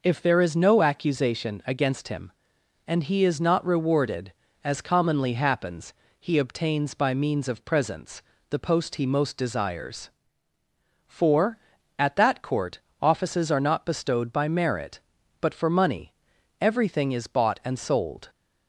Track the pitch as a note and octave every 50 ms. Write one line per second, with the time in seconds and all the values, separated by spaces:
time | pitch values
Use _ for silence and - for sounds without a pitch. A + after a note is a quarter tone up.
0 | - F3+ D#3+ - - F3 E3+ F3 F3+ E3+ D3 E3 F3 G3 A3+ A3 E3 D3 C#3+ -
1 | - D3+ C3+ - C#3+ B2 A#2 - - G#2+ G#2 G2+ - - C3 B2+ D3 C3+ C3+ -
2 | - - G#2+ - F#2 F2+ _ _ _ _ _ _ _ _ _ _ _ - E3 F3
3 | D3 C#3 G3 G3 F#3+ F3+ E3 C#3 E3+ E3+ F3+ - - F3 F3 E3 D#3+ D#3+ E3 D3+
4 | C3+ A2 F#2+ F2 F#2+ G2 _ _ _ _ _ _ _ C#3+ C#3+ - - - F3+ F3+
5 | E3+ E3+ D#3 C#3+ C3+ B2+ A#2+ A#2 D3 C#3 B2+ - - F2+ F2 E2 - - _ _
6 | _ _ _ _ _ - E3+ D3 C3+ B2 _ - E3+ D#3+ D#3 D3 D3 C#3 - -
7 | D3 C3+ B2+ C3+ D3 D3 D3 C#3+ C3 C3 A#2 - _ - E3 D3+ B2 G#2 F#2 D2+
8 | A1+ - - - _ _ _ _ _ _ - C#3 - - E3+ E3+ D#3+ - - -
9 | C#3 B2+ C3+ C#3+ D3 - - - C3 A#2+ A2+ A#2+ G2+ F#2+ F2 E2 C2+ C2+ - -
10 | - - _ _ _ _ _ _ _ _ _ _ _ _ _ _ _ _ _ _
11 | _ _ - - F3 D#3 D3 D3+ F3+ A#3 A3+ _ _ _ _ _ _ _ _ -
12 | C#3+ C#3+ _ - G#3 B3+ C4+ - - - C3+ G#2+ F#2 F2+ - - _ _ _ _
13 | - D3+ D#3+ - F#3 E3 - F3 E3 D3 D#3 C3+ C#3 D3 D#3+ - _ - D3+ -
14 | - - B2+ A#2+ A#2+ A#2+ - D3 D3 D3+ E3 F3 F3 D3+ G#2+ E2 C#2+ C#2+ - -
15 | _ _ _ _ _ _ _ _ - D#3 - - E3 D#3+ E3+ F#3 F#3+ D#3+ A2 D#2+
16 | - - _ _ _ _ _ _ _ _ _ _ F#3+ G#3+ A3 B3 A#3 F#3 - D#3
17 | C#3+ C3+ B2+ A#2+ A#2 - _ B2+ A#2 G#2+ G2 - - C3 C3 B2 - - D3 A#2+
18 | F2+ D#2 B1 - - - _ _ _ _ _ _ _